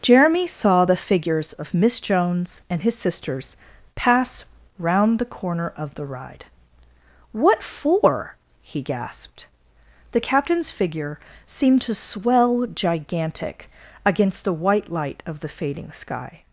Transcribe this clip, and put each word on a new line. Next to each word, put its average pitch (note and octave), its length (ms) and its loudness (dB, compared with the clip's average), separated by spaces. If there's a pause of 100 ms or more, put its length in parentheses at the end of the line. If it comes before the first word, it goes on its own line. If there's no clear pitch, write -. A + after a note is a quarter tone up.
Jeremy D#4+ 460 6
saw F3+ 380 4
the F3+ 120 4
figures D#3+ 580 -2
of - 220 -8
Miss G#3+ 240 2
Jones F3 600 -2 (100)
and E3 120 -2
his A3 140 0
sisters - 600 -6 (400)
pass B3 480 0 (320)
round G3+ 420 2
the A#3+ 60 -2
corner E3+ 520 -6
of D3+ 180 -8
the D3 100 -8
ride. C3 400 -12 (880)
"What C#4 300 4
for?" G3+ 760 2 (260)
he - 180 -6
gasped. - 680 -8 (680)
The A#3 80 2
Captain's D4+ 500 0
figure D#3 480 -4 (260)
seemed C4 380 4
to A3+ 120 -2
swell A#3+ 720 2
gigantic E3 1040 -4 (360)
against F#3+ 400 2
the F#3+ 80 0
white G3 360 0
light D#3 380 -6
of D3+ 140 -10
the D#3 80 -8
fading D3 420 -8
sky. - 520 -12 (100)